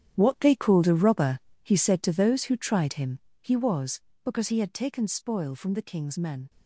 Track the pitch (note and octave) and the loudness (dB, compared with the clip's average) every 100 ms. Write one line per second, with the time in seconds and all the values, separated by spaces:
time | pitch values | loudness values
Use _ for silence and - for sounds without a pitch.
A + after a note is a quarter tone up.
0 | _ - G#3+ - D4 C#4 - F#3 E3+ E3 | _ 2 2 4 2 4 4 4 6 4
1 | G#3 G#3+ C#3 C3 - - - G3 - F#3 | 4 2 0 -2 -10 -20 0 0 2 0
2 | - E3 G#3 C4 - B3+ - G3 D3 - | 0 0 0 0 -2 -4 -2 -2 -2 -4
3 | C3 B2+ _ _ - B3 B3 D#3 C3 - | -6 -8 _ _ -2 0 0 -2 -4 -10
4 | _ _ - A#3 G#3+ A3+ G3 - C4+ C4+ | _ _ -6 -4 -2 -2 -2 -4 -8 -4
5 | G#3 - - A3 C#3+ C3+ F#3+ G3 - E3+ | -6 -6 -6 -4 -4 -6 -6 -6 -6 -8
6 | D3 D#3+ E3+ C3+ C3+ _ | -8 -6 -6 -8 -12 _